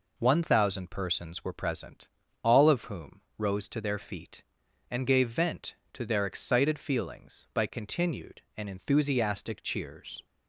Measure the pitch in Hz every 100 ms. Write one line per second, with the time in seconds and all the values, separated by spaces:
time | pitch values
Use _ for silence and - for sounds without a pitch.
0 | _ _ 117 160 165 117 104 95 90 -
1 | 90 - 82 80 92 - 90 82 - -
2 | - _ _ _ 117 123 151 131 - 95
3 | 71 - _ - 104 101 98 113 104 104
4 | - 87 87 - _ _ _ _ _ 123
5 | 127 131 123 117 170 101 - _ _ -
6 | 113 107 98 - - 123 143 147 - 127
7 | 85 57 53 - - - 110 - 107 -
8 | 175 107 80 - _ - 104 92 - 143
9 | 143 127 107 104 - - - 104 73 -
10 | - - _ _